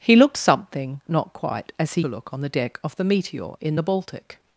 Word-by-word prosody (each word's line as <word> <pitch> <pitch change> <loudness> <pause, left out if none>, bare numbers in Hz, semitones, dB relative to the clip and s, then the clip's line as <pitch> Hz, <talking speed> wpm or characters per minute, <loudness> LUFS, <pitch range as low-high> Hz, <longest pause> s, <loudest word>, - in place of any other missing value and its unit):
He 230 - +9
looked 275 +4 +9
something, 140 -8 +1
not 155 -2 0
quite, - - -6
as 160 -2 -1
he 175 - 0
to 155 - 0
look 115 +1 -10
on 130 - -7
the 145 - -3
deck 130 -4 -3
of 155 - -7
the 190 - -2
Meteor 195 -1 -1
in 155 0 -2
the 165 - +1
Baltic. 190 +2 -4
160 Hz, 235 wpm, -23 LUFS, 140-190 Hz, -, He